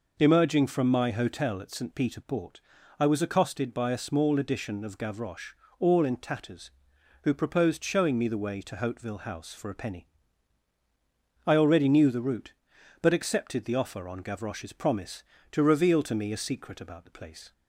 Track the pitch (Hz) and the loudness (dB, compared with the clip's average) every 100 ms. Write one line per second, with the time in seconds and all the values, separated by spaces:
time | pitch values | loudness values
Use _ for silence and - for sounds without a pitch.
0 | _ _ 151 165 165 151 135 - 127 127 | _ _ 6 6 4 2 2 0 2 2
1 | 123 107 120 - 139 95 101 - 123 - | 0 0 -2 -2 -4 -4 -10 -10 -10 -4
2 | 123 - - 127 85 - _ _ _ _ | -4 -4 -8 -8 -8 -18 _ _ _ _
3 | 147 147 165 185 165 - 127 123 120 123 | 2 2 2 2 0 -2 -6 -2 -2 -4
4 | - 143 151 143 135 131 - 104 107 101 | -2 0 2 0 0 -4 -4 -8 -8 -8
5 | 110 104 110 85 - _ _ _ 175 175 | -8 -6 -10 -10 -16 _ _ _ 2 4
6 | 139 123 - 135 - 85 - _ _ _ | 2 -2 -6 -10 -10 -18 -20 _ _ _
7 | _ _ 147 143 151 175 170 147 - 196 | _ _ -2 0 0 2 2 2 -2 0
8 | 170 120 117 110 101 98 - 104 120 - | 2 2 0 -2 -4 -6 -10 -6 -6 -6
9 | 113 104 117 85 - - 107 92 117 87 | -10 -10 -10 -12 -14 -14 -12 -8 -10 -10
10 | _ _ _ _ _ _ _ _ _ _ | _ _ _ _ _ _ _ _ _ _
11 | _ _ _ _ - 156 151 165 139 147 | _ _ _ _ 2 6 6 6 6 6
12 | 143 120 127 113 - _ _ _ - _ | 6 4 -4 -6 -10 _ _ _ -20 _
13 | 165 170 - 214 - 123 113 123 127 101 | 2 2 0 -4 -2 -6 -2 -2 -2 -8
14 | 90 92 92 101 110 101 101 - 156 110 | -10 -10 -10 -8 -8 -8 -14 -4 -2 -2
15 | 82 - _ _ _ - 151 151 175 165 | -6 -16 _ _ _ 2 4 4 4 2
16 | 139 110 104 107 - 131 - 101 92 85 | 2 -2 -2 -6 -6 -8 -8 -16 -14 -16
17 | _ - 80 82 - _ | _ -18 -18 -18 -20 _